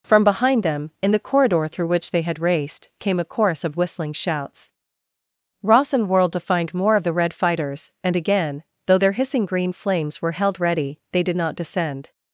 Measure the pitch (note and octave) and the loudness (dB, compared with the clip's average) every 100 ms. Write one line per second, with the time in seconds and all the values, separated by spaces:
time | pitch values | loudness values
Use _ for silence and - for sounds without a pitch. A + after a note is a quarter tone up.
0 | - G#3+ G3+ G3 B3+ B3+ F3 D3 D#3 _ | 4 4 4 2 2 2 0 -4 -8 _
1 | G3 G#3+ - C#4 B3+ E3+ D#3 - E3+ F3 | 0 0 2 2 4 2 0 -4 0 0
2 | - F3 E3 D#3 E3+ E3+ C#3+ - - _ | 0 -2 -2 -2 0 0 -2 -10 -16 _
3 | G3 F3+ E3+ - G#3 D#3+ D#3+ D3+ F3 - | -2 -2 -2 0 0 0 -4 -2 -4 -2
4 | D3+ D3+ - D#3 C#3 - - _ _ _ | -6 -4 -4 -4 -6 -14 -20 _ _ _
5 | _ _ _ _ _ _ F#3+ A#3 C#4 C4 | _ _ _ _ _ _ 4 4 4 0
6 | G3+ F#3 F3+ F3 - F3+ E3+ F3+ G3 G#3+ | 2 2 2 0 -2 -2 0 0 2 2
7 | E3+ E3 E3+ - F3+ E3 C#3+ C#3+ - _ | 2 0 -2 0 -2 0 -4 -6 -12 _
8 | F3+ F3 D#3+ G3+ D#3 D3 _ _ - F#3 | -2 0 0 0 0 -6 _ _ 2 4
9 | G3 G3 C4 B3+ G3 F#3 F3+ F3 G3+ F#3 | 4 0 -2 -2 0 0 -2 -4 -2 -2
10 | D3+ - E3 D#3+ G3 F#3 F3 E3+ C#3 C#3+ | -2 -4 -6 -2 -2 0 -2 0 -4 -8
11 | _ F3+ F3 F3 E3 - E3 F#3+ D#3+ C#3 | _ -2 0 0 -2 -4 -6 -4 -4 -6
12 | - _ _ | -12 _ _